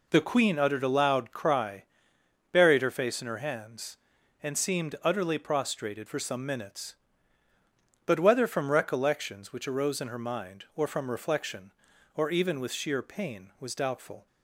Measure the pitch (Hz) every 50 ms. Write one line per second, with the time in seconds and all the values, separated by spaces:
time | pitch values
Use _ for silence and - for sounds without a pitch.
0 | _ _ - 160 151 - - 247 233 208 170 147 143 143 143 131 131 131 131 139
1 | 143 139 139 131 120 - _ - - 165 143 131 113 104 101 98 - _ _ _
2 | _ _ _ _ _ _ _ _ _ _ - 180 180 165 147 127 127 127 - -
3 | 131 120 113 - 131 120 113 107 135 151 131 113 107 110 120 110 - - - _
4 | _ _ _ _ _ _ _ _ - 147 143 - - - 190 175 165 151 - -
5 | - 160 180 208 185 165 160 151 - - 151 139 123 - - - 117 107 104 107
6 | 110 - - 143 - - 131 123 131 143 139 123 104 98 _ - - - - _
7 | _ _ _ _ _ _ _ _ _ _ _ _ _ _ _ _ _ _ _ _
8 | _ - 170 165 165 202 240 254 240 214 - 180 147 139 147 156 156 - 156 127
9 | 131 147 147 - - - 101 101 101 - - 123 - 143 131 135 139 147 139 -
10 | 139 117 120 120 117 120 123 117 95 90 95 98 - _ _ - 151 147 - 156
11 | 139 127 120 - - - 156 143 - - - 101 92 101 _ _ _ _ _ _
12 | _ _ _ - 156 151 175 170 180 185 165 135 127 117 - - - 156 143 127
13 | - - - - 208 147 113 95 92 98 _ _ 135 123 - - 139 131 127 -
14 | - - - - _ _ _ _